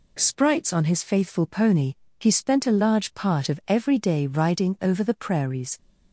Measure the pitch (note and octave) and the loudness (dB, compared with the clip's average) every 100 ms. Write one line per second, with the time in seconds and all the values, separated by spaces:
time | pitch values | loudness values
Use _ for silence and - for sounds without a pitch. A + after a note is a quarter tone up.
0 | _ - - - C#4+ D4+ - E3+ D#3 F3 | _ -6 -6 0 2 2 0 -2 0 -2
1 | - G3 F#3 - E3 - A3 E3+ C3+ - | 0 0 0 -2 -2 0 2 2 0 -6
2 | - _ A3+ - - C4+ C4 G#3 G#3+ A3 | -20 _ 0 0 0 0 2 2 2 0
3 | - - G3+ D#3+ C#3 D3+ - A3 B3+ C4+ | -2 -4 -2 0 0 -4 0 0 2 0
4 | G3 D3+ C#3 C#3+ D#3+ F3 F#3 F#3+ F#3 F#3 | 2 0 0 0 0 0 -2 0 -2 0
5 | G#3+ A3+ - E3+ C3+ C3 B2 - _ _ | -2 -4 -2 -2 -2 -4 -8 -12 _ _
6 | _ | _